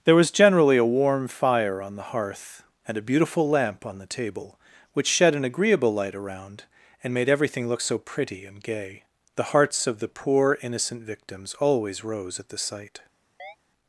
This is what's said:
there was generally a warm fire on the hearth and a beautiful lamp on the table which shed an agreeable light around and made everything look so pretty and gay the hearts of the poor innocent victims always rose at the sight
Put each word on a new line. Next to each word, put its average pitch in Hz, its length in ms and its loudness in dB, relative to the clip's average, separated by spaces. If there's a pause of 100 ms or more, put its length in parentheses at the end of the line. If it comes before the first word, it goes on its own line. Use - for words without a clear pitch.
there 165 120 8
was 170 160 6
generally 175 460 6
a 117 160 4
warm 135 340 0
fire 117 520 0
on 101 160 -12
the 98 140 -14
hearth - 540 -8 (240)
and 110 100 -6
a 107 60 -6
beautiful 151 440 0
lamp 127 380 0
on 98 140 -10
the 95 80 -18
table 101 500 -8 (360)
which 143 120 -2
shed 170 300 4
an 139 100 -4
agreeable 127 480 2
light 98 220 -4
around 98 480 -14 (400)
and 123 100 -4
made 123 160 0
everything 139 380 0
look 117 140 -2
so 113 180 -2
pretty 101 480 -8
and 101 160 -20
gay 104 400 -10 (320)
the - 180 -4
hearts 147 320 4
of 113 140 -2
the - 80 -6
poor 139 560 0
innocent 120 400 -6
victims 98 560 -14
always 110 440 0
rose 104 360 -8
at 101 100 -18
the - 80 -12
sight - 440 -10 (880)